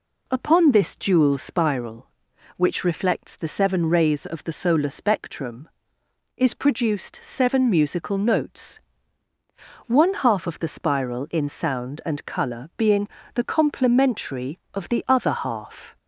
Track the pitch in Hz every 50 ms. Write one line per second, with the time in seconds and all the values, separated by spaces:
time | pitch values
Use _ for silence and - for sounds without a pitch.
0 | _ _ _ _ _ _ 254 247 - - 311 359 339 302 220 208 190 - - _
1 | - 202 185 165 151 143 139 135 - - _ 180 165 151 139 127 120 113 110 117
2 | - _ _ _ _ _ _ _ _ - - - 175 - - - - 175 160 -
3 | - 185 - - _ - - _ - 156 - - 196 196 190 180 170 160 170 170
4 | 165 156 151 143 - - - - - - 156 - - 180 165 156 139 143 - -
5 | _ 208 208 - - - - - 135 120 113 120 156 _ _ _ _ _ _ _
6 | _ _ _ _ _ _ _ - 254 240 - _ - 294 - - 240 220 208 190
7 | - - - - - - - - 262 247 - 262 262 247 196 160 151 143 - 170
8 | - - 202 196 202 233 220 156 - - _ - - - - - _ _ _ _
9 | _ _ _ _ _ _ _ _ _ _ _ _ - - - - - - 233 269
10 | 330 370 392 - - 247 208 190 - - - - - 151 - - - 160 143 139
11 | 131 123 120 123 139 - - 160 143 143 - - - 151 135 123 123 127 143 151
12 | - 170 147 143 - - - - 156 123 120 117 131 170 _ - 226 214 202 202
13 | 208 - - - - - _ - 233 - - - 302 294 - - 262 240 240 247
14 | 269 262 208 - - - 143 123 127 131 165 _ _ _ - 196 175 - 240 233
15 | - - 262 254 - 156 127 - - 131 117 110 107 - - - - - - _
16 | _